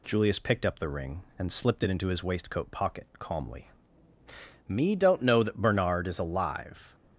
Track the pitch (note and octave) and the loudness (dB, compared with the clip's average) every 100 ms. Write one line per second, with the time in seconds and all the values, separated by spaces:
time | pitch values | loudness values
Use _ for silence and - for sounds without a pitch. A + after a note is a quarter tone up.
0 | - G#2+ G#2 F#2+ - A#2+ F#2+ - D#2 C#2+ | 0 2 2 2 0 0 0 -2 -6 -4
1 | C2+ E2 - - F2+ - A#2+ A2+ G2+ F2+ | -6 -10 -12 -6 -2 2 2 0 0 0
2 | F#2+ F2+ F#2 F2+ - F2 - - F#2+ - | 0 -2 -2 -4 -4 -6 -6 -4 -4 -4
3 | - - - E2 B1 A#1 - - _ _ | -18 -16 -8 -6 -6 -12 -16 -20 _ _
4 | _ _ - - - - - G2+ E3+ G3+ | _ _ -20 -20 -20 -20 -4 0 0 4
5 | F#3 F#3 B2+ A#2 G#2+ - G#2+ G2+ F2+ F2+ | 4 4 4 4 4 2 2 4 2 0
6 | F2+ F2 E2+ E2+ E2 - F#2 - - - | -2 -2 -2 0 -2 -4 -10 -18 -20 -20
7 | _ | _